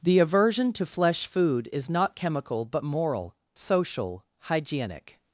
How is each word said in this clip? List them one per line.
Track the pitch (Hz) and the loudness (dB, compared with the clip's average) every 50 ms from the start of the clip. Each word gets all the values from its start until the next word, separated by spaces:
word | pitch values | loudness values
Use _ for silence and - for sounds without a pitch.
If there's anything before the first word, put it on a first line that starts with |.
| 165 | 4
The | 175 180 | 6 6
aversion | 185 170 156 180 196 208 226 208 240 254 247 220 | 6 6 6 4 4 4 4 2 2 0 0 0
to | - 185 | -2 -6
flesh | - - 175 175 170 170 - - | -6 0 2 2 2 2 0 -6
food | - - 185 180 160 131 120 110 - | -4 0 2 2 2 2 0 -2 -4
is | - 147 131 | -8 -8 -4
not | 143 170 175 185 - _ | -2 0 0 0 0 _
chemical, | - 180 170 156 143 - - 123 110 117 | -4 -4 -2 -2 -4 -4 -4 -4 -4 -4
but | 113 - 151 | -4 -4 -4
moral, | 135 147 143 156 165 156 131 101 87 87 _ _ _ _ _ | -4 -2 -2 -2 -2 -2 -2 -4 -6 -8 _ _ _ _ _
social, | - - - 196 180 180 - - 135 104 90 90 92 _ _ _ | -20 -2 0 2 2 2 0 -4 -6 -6 -6 -6 -10 _ _ _
hygienic. | _ - - 165 160 151 - 151 139 123 101 85 71 _ - - _ _ _ | _ -6 -2 -2 -2 -2 -2 -4 -4 -4 -4 -8 -12 _ -20 -20 _ _ _